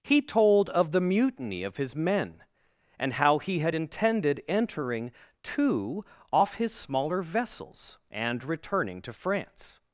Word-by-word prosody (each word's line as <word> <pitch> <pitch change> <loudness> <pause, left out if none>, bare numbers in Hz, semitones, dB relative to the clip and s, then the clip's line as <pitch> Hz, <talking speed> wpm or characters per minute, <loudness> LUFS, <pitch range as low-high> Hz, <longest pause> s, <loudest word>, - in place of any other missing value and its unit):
He 290 +1 +5
told 210 -5 +5
of 175 -3 +2
the 185 - +3
mutiny 180 - 0
of 100 0 -7
his 135 -2 -4
men 155 - -1 0.5
and 135 0 -2
how 145 +3 +5
he 185 +2 -2
had 160 +1 0
intended 160 0 0
entering 145 - -2 0.3
two 270 -7 -1 0.3
off 200 0 +4
his 230 -1 -2
smaller 150 +4 -2
vessels 220 +7 -5
and 120 +3 -3
returning 155 - -3
to 120 - -10
France. 195 - -5
165 Hz, 140 wpm, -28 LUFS, 130-205 Hz, 0.5 s, He